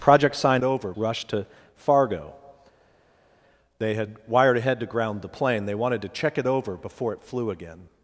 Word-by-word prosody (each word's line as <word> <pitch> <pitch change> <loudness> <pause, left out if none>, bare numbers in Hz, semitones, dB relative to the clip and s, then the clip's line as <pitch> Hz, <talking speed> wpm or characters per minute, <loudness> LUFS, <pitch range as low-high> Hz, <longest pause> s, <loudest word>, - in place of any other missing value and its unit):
Project 145 0 +7
Sign 135 -3 +4
over 130 -6 0
rushed 110 +1 -3
to 105 -2 -3 0.3
Fargo. 140 -1 +2 1.4
They 110 -1 -1
had 110 0 -5
wired 125 +1 +6
ahead 125 0 0
to - - -3
ground 110 -3 -3
the 100 - -12
plane. 125 -7 0
They 100 0 -4
wanted 120 0 -1
to 100 - -8
check 155 -1 -2
it 140 - 0
over 130 -7 0
before - - -6
it - - -15
flew 120 -3 -4
again. 85 -1 -12
115 Hz, 180 wpm, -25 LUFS, 105-130 Hz, 1.4 s, Project